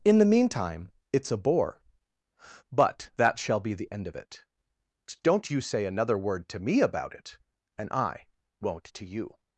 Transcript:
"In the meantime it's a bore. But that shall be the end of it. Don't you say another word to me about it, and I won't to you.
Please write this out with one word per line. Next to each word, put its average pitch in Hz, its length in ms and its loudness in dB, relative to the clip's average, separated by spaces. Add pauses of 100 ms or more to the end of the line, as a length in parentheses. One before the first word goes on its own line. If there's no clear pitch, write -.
"In 214 140 6
the 214 80 8
meantime 104 640 2 (220)
it's 135 180 0
a 117 60 0
bore. 127 460 0 (880)
But - 440 0
that 117 220 2
shall 107 220 -2
be 104 140 -4
the 90 160 -10
end 101 180 -8
of 80 80 -12
it. - 280 -16 (800)
Don't 190 280 2
you 143 120 0
say 107 240 -2
another 104 320 0
word 95 320 -4
to 95 100 -10
me 170 220 0
about 67 320 -4
it, - 240 -20 (400)
and 107 140 -8
I 123 340 -4 (340)
won't 92 340 -6
to 101 120 -16
you. 98 320 -10 (200)